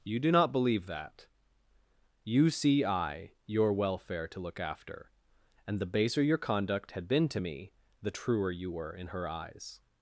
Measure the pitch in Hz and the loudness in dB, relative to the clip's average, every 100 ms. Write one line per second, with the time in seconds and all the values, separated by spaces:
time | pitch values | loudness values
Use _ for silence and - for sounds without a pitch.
0 | - 117 151 170 156 131 123 107 90 80 | -4 0 4 4 4 4 2 2 -2 -8
1 | 76 - - _ _ _ _ _ _ _ | -10 -16 -20 _ _ _ _ _ _ _
2 | _ _ 113 120 160 - 147 139 101 92 | _ _ 0 4 4 4 4 4 2 0
3 | 80 76 - _ - 107 110 101 98 92 | -2 -6 -12 _ -2 4 4 4 2 0
4 | - 87 82 95 87 - 85 78 - - | -4 -6 -6 -6 -8 -6 -6 -6 -12 -16
5 | - _ _ _ _ _ - 101 92 104 | -16 _ _ _ _ _ -6 -4 0 2
6 | 113 - 143 156 - 104 98 101 - 98 | 2 2 2 0 0 0 0 -4 -4 -10
7 | 90 135 160 104 87 69 95 _ _ _ | 0 2 2 0 -4 -8 -14 _ _ _
8 | 104 - - 113 95 87 90 85 78 87 | -8 -6 -2 0 0 -2 -6 -6 -8 -8
9 | 87 92 85 80 80 - - - _ _ | -8 -6 -6 -6 -10 -14 -18 -18 _ _